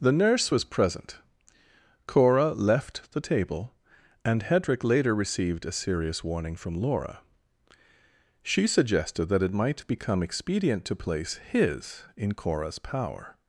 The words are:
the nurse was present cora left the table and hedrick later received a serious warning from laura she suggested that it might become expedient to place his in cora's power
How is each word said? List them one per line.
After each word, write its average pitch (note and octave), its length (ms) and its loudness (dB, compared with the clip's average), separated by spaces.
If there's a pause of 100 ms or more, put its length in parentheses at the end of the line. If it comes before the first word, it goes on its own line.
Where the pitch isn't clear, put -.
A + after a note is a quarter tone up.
the B2+ 100 6
nurse G#3+ 400 2
was C3+ 140 2
present - 560 -2 (880)
cora C3+ 460 6
left - 580 0
the D3+ 80 -4
table G2 540 -2 (500)
and A2+ 200 0
hedrick E3+ 380 2
later B2 320 2
received F2+ 520 0
a E2 80 -6
serious E2 500 -2
warning E2 320 -6
from E2+ 180 -8
laura G#2 460 -4 (1200)
she - 240 0
suggested G2 600 0
that F#2+ 180 2
it F#2 80 0
might A2+ 360 -2
become G2+ 360 -2
expedient E3+ 640 -2
to F#2+ 100 -4
place D#2+ 400 -4 (160)
his A2+ 520 0 (120)
in G2+ 180 -2
cora's D#2 460 -4
power E2+ 560 -8 (120)